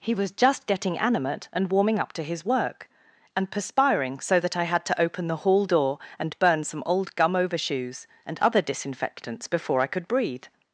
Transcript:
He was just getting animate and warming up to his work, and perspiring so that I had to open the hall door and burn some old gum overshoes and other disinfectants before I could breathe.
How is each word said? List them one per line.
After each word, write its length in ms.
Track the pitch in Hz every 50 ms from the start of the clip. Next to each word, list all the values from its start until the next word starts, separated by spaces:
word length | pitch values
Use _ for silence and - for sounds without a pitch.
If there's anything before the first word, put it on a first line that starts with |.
| -
He 120 | 226 233
was 160 | 190 202 190
just 340 | - - 247 262 269 - _
getting 320 | - 196 185 - 190 170
animate 500 | - - 240 240 165 131 135 147 - - - -
and 180 | 180 190 170
warming 280 | 190 196 202 214 220 196
up 120 | - - -
to 100 | - 151
his 200 | 147 170 160 156
work, 460 | 196 254 247 160 123 - _ - _ _ _ _ _ _ _ _ _ _
and 160 | 196 190 190
perspiring 680 | - 208 - - _ - 269 285 226 160 131 127 135 135
so 200 | - - 190 175
that 180 | 165 175 -
I 60 | 180 170
had 200 | 160 175 170 -
to 140 | - - -
open 280 | 170 170 - - 175
the 100 | 165 165
hall 300 | 151 - 196 190 202 202
door 320 | 185 180 160 139 135 143 - - - -
and 220 | - 160 160 - _
burn 240 | 185 180 165 156 151
some 180 | - - 151 -
old 280 | - 180 190 190 - _
gum 200 | - 165 170 185
overshoes 720 | 180 185 175 175 160 - - 147 131 127 123 127 - - _ _ _ _
and 140 | - 160 -
other 220 | - 233 226 220
disinfectants 840 | 160 - 131 - - 139 135 - 135 - _ - - 123 113 113 -
before 340 | - - 160 - - 143 127
I 60 | 131
could 200 | 139 - 185 170
breathe. 380 | - 233 269 247 156 123 127 - - _ _ _ _